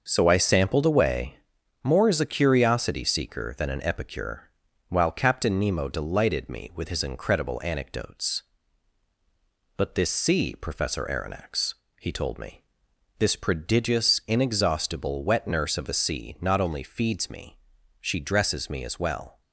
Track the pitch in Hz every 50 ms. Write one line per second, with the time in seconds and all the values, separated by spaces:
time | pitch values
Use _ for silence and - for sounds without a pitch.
0 | _ - - - 90 85 87 92 - - 101 92 95 95 - 143 143 160 151 135
1 | 85 67 62 62 60 67 - _ _ _ _ _ _ _ _ _ - 123 156 190
2 | 220 226 175 147 156 - - - 143 135 131 127 120 117 117 120 - - 82 67
3 | 62 - - 80 67 - - - 55 57 62 - 73 69 67 67 - 85 - -
4 | 78 - - 67 50 53 57 - - _ _ _ _ _ _ _ _ _ 87 90
5 | 85 82 - - - 127 127 - - 117 95 95 104 104 92 80 71 69 - 82
6 | 76 78 87 101 110 110 87 67 - - 64 55 50 - - 78 82 - 90 82
7 | - 69 65 - - - 104 78 69 62 62 62 - 85 80 71 67 - - 58
8 | - - 50 _ - - - - _ _ _ _ _ _ _ _ _ _ _ _
9 | _ _ _ _ _ _ _ _ _ _ _ _ _ _ _ - 101 - - -
10 | 90 - - - - - 185 185 107 - - _ - 78 73 - 71 - - -
11 | 55 - 69 60 50 50 50 - - - - - - - - _ _ _ _ _
12 | - 87 - - 73 65 55 - 53 - - - _ _ _ _ _ _ _ _
13 | _ _ _ _ 113 104 - - - - 90 78 80 - 110 120 113 117 120 117
14 | 113 - - - _ - 110 120 135 127 113 101 104 87 78 76 - - 80 73
15 | - 69 71 71 71 85 113 117 - 95 85 80 73 73 - - 71 - - -
16 | - - 80 62 55 58 - - 87 92 95 98 95 85 78 69 65 - _ -
17 | 117 113 107 92 - - - - - 117 - _ _ _ _ _ _ _ _ _
18 | - - - 82 69 - 98 104 101 - - 69 - - 78 67 62 60 - -
19 | 85 82 67 - - - - _ _ _